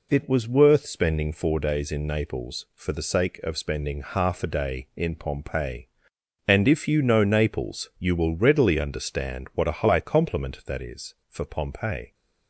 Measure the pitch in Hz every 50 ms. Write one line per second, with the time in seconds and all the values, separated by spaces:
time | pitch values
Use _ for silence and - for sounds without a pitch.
0 | _ _ 139 139 - - 131 131 107 113 123 135 147 147 151 143 - - - _
1 | 90 82 80 78 78 76 76 - - 80 78 78 71 76 73 73 73 - 78 73
2 | 76 76 76 76 73 - - 62 60 60 - - - _ _ _ - - 76 80
3 | 85 - - 92 90 92 - - - - 82 - - - 78 76 73 73 71 73
4 | 71 - - 98 90 92 87 - - 82 76 76 71 67 65 65 65 _ _ -
5 | 85 82 82 - - 76 73 73 76 - - 80 73 65 62 58 - _ _ _
6 | _ _ _ _ _ _ _ _ _ - 98 98 101 123 151 - - - 151 151
7 | 139 123 113 110 104 101 107 107 113 110 - - 62 50 - - - - _ _
8 | 90 90 87 85 82 82 82 82 107 135 156 151 127 98 78 73 73 71 67 -
9 | - - _ 73 67 65 64 64 65 - _ - 80 78 - - - 110 92 80
10 | - - - 151 165 - - 73 69 67 65 - _ - 67 64 64 60 58 -
11 | - - _ _ _ _ _ - 73 - - - 73 69 - - - 110 85 60
12 | 57 - _ _ _ _ _ _ _